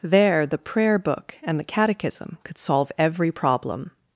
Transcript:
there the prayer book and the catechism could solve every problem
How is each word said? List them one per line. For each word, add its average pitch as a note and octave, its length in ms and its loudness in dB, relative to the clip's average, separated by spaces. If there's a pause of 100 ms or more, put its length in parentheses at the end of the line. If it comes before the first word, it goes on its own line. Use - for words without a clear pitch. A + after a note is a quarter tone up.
there F3+ 460 4
the D3+ 100 -2
prayer A3 400 0
book - 460 -4
and D#3+ 160 -2
the D3 40 -6
catechism - 800 -2
could - 140 -16
solve C#3 400 0
every E3 340 0
problem B2+ 600 -2 (240)